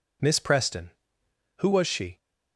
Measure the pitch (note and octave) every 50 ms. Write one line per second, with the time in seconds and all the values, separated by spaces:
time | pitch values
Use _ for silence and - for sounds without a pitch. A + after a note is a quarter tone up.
0 | _ _ _ _ - D3 D#3 - - - C#3+ C3 - - - F2+ E2+ F2 _ _
1 | _ _ _ _ _ _ _ _ _ _ _ - - G3+ G3 F#3 F3 - - -
2 | G2 F2 F2+ _ _ _ _ _ _ _ _